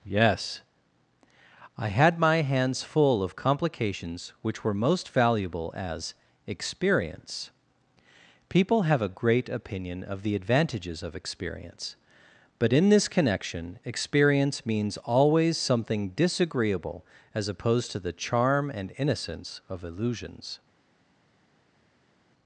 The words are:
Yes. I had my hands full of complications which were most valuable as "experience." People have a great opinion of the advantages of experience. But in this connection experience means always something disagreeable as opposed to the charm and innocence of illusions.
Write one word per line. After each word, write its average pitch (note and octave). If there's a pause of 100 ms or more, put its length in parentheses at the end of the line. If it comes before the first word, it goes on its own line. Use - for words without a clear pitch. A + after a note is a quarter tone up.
Yes. G2+ (1160)
I A#2
had D3+
my D#3+
hands C3
full C3+
of F2+
complications A#2
which -
were G#2+
most B2
valuable G2+
as E2 (340)
"experience." G#2 (1000)
People G3
have D#3
a F#2
great A#2
opinion F#2
of G2
the G#2
advantages F#2+
of E2
experience. E2+ (640)
But A#2
in E3+
this G#3
connection F#2
experience C#3
means G#2+
always D3+
something G#2+
disagreeable G#2+ (280)
as G#2
opposed A#2
to G#2+
the F2+
charm C3+
and G2
innocence F#2+
of F2+
illusions. F2+ (1900)